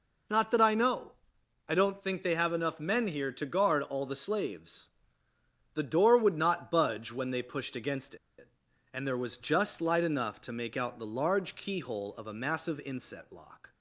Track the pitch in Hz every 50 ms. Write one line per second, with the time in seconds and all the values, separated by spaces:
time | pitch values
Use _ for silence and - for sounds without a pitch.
0 | _ _ _ _ _ _ 214 220 220 220 - 220 226 220 214 220 233 254 233 139
1 | - - - _ _ _ _ _ _ _ _ _ _ - 160 175 196 196 190 202
2 | - 190 190 170 - 180 165 165 170 170 170 170 165 160 160 - 151 170 214 247
3 | 233 202 151 143 139 135 123 - 151 135 143 185 202 190 156 143 139 - 139 135
4 | 139 127 135 - - - 214 208 175 123 95 80 82 - - - - _ _ _
5 | _ _ _ _ _ _ _ _ _ _ _ _ _ _ _ 156 147 123 151 165
6 | 202 226 240 247 226 202 170 151 160 170 170 - 127 - 170 165 156 123 110 107
7 | 113 113 117 127 127 127 127 123 123 - - 139 123 - - 123 110 139 139 139
8 | - - - - _ _ _ - - _ _ _ _ _ _ _ _ _ - 131
9 | 139 139 127 123 123 117 - - - - 151 180 208 - - - 165 165 170 170
10 | 170 165 147 135 120 107 - - - - 117 117 120 113 - 131 123 120 - 117
11 | 113 107 110 123 143 170 190 202 185 - - - - 202 196 180 131 123 113 104
12 | 101 101 101 - 107 107 104 110 123 143 160 156 - 175 151 139 - 139 131 123
13 | - - 101 87 - _ 92 85 78 71 - - - - _ _